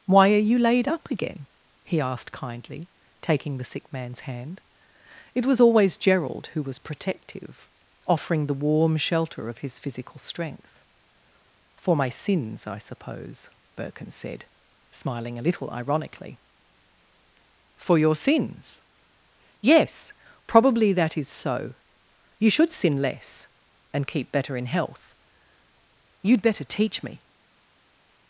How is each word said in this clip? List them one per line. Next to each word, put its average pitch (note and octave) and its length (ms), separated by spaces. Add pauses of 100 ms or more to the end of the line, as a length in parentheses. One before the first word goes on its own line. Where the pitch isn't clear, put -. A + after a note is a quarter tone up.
"Why F#3+ 260
are G#3+ 160
you A#3+ 100
laid A#3+ 300
up - 240
again?" - 340 (380)
he D#3+ 180
asked B2+ 300
kindly, C3+ 580 (320)
taking C#3+ 360
the B2+ 60
sick - 300
man's B2 280
hand. C3 400 (720)
It B3 100
was B3+ 160
always A3+ 360
Gerald F#3 560
who D#3 80
was C3+ 180
protective, - 920 (380)
offering D#3 400
the C#3+ 60
warm D#3 440
shelter D#3+ 500
of A#2 120
his - 200
physical - 380
strength. - 680 (920)
"For F3+ 200
my C#3 140
sins, A#2+ 560
I G#2 140
suppose," A2+ 720 (240)
Birkin - 360
said, - 340 (440)
smiling A#2+ 480
a A#2 60
little C#3 260
ironically. C#3 720 (1400)
"For - 220
your D#3 180
sins? - 680 (800)
Yes, - 520 (340)
probably A3+ 460
that E3 240
is D3 120
so. - 460 (640)
You A3 100
should D#4+ 240
sin D3 260
less, - 520 (440)
and C#3+ 140
keep - 240
better C#3 240
in B2 120
health?" C#3+ 460 (1080)
"You'd G#3+ 180
better G#3+ 220
teach - 400
me." - 180 (1080)